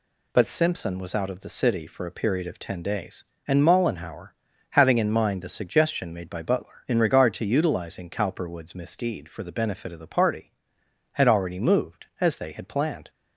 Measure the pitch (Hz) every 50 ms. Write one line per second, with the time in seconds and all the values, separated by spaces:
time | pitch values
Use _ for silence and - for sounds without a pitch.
0 | _ _ _ _ _ _ _ 123 117 - - - - 170 - - - 98 90 92
1 | 92 90 - 107 98 95 92 90 - 101 - - - 123 101 87 78 - - -
2 | 90 87 - - - 110 95 92 90 85 87 - - - 101 87 85 98 104 98
3 | 87 - - - - _ _ _ _ - 139 139 143 165 180 185 185 143 98 82
4 | 87 85 73 80 95 98 _ _ _ _ _ _ _ _ - 143 135 131 123 117
5 | 107 104 110 113 110 104 98 92 90 92 - - 104 87 - 151 156 151 - -
6 | - 85 82 85 87 85 - 82 82 98 123 123 - - - - _ - 120 113
7 | 113 104 117 135 131 117 104 - 117 101 113 143 165 165 120 92 87 85 - -
8 | 90 90 - - 110 95 - - 90 85 85 85 80 82 - 90 87 - - -
9 | 120 117 110 73 71 - - - 95 87 82 113 113 107 95 - - 87 85 80
10 | 80 - - - 185 175 120 80 - _ _ _ _ _ _ _ _ _ _ _
11 | _ _ _ - 139 123 110 101 95 90 90 92 107 151 202 92 80 80 - _
12 | - _ _ _ 185 170 - - 87 80 - - 98 - - 143 151 156 107 78
13 | 78 - _ _ _ _ _